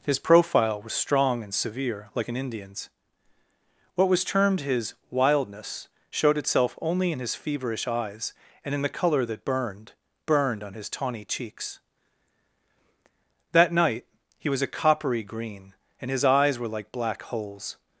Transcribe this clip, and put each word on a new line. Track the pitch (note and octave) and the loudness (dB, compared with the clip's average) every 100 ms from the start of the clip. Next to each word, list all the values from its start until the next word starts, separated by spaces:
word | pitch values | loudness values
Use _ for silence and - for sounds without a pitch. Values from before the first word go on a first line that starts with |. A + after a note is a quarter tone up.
His | - C#3 | -2 -2
profile | - E3+ E3+ C3 A2+ G#2+ | 6 6 8 4 4 -2
was | A2+ | -6
strong | - - C#3 C3+ A#2+ | -6 2 2 4 0
and | G#2 | -4
severe, | - A#2 A2+ C3+ G2+ G#2+ | -6 -4 -4 -4 -4 -4
like | B2+ A2+ | -4 -2
an | A#2+ | -4
Indian's. | C3+ A2 G2 G2 - _ _ _ _ _ _ _ _ _ _ | -4 -6 -10 -14 -16 _ _ _ _ _ _ _ _ _ _
What | - F#3 | 0 2
was | F3+ | 2
termed | - G3 G3+ F#3+ | 0 2 2 0
his | C#3+ B2 A2 - _ | 0 -2 -2 -12 _
"wildness" | B2+ C3+ D3 A2 G2+ - - - _ _ | 2 4 4 0 -8 -12 -14 -16 _ _
showed | - D3 D3+ | 2 2 2
itself | C#3 C#3 B2 - | 2 2 2 0
only | E3 F3+ F#3 | -4 0 0
in | C#3 | -2
his | A#2+ | -6
feverish | - - D3 B2 A2 - | -6 -6 -4 -4 -4 -2
eyes | A#2 G#2+ G#2+ - - - _ | -2 -4 -8 -10 -12 -20 _
and | C#3+ | -6
in | C#3 | -2
the | C#3 | -2
color | - F3 D3 | 0 2 2
that | A#2 A2 | 0 -2
burned | - C3 A#2+ G2 A2 _ _ _ | -2 -2 -2 -8 -18 _ _ _
burned | - D3 C#3 G#2+ | 0 2 2 -2
on | G2+ | -6
his | G#2 G2+ | -10 -10
tawny | - C3 A2+ | -6 -4 -6
cheeks. | G#2 - A2+ - - - _ _ _ _ _ _ _ _ _ _ _ _ _ _ _ _ _ | -8 -6 -8 -8 -12 -14 _ _ _ _ _ _ _ _ _ _ _ _ _ _ _ _ _
That | E3+ E3+ | 6 6
night | E3+ E3 A2 _ _ _ _ | 4 2 0 _ _ _ _
he | D3 | -4
was | C3+ | -2
a | C3+ | -2
coppery | - D#3 D3+ C#3+ A#2+ | 2 2 2 0 -2
green, | G#2 A2+ A2+ G2+ G2 _ _ _ | -4 -8 -8 -10 -18 _ _ _
and | B2+ | -6
his | C3+ | 2
eyes | C3+ C#3 C#3+ B2 | 4 6 4 0
were | A#2 | -4
like | A2 G#2 | -6 -8
black | B2 A#2 G2+ | -4 -4 -4
holes. | - A#2 G#2 G2+ - - _ _ | -6 -6 -6 -10 -12 -14 _ _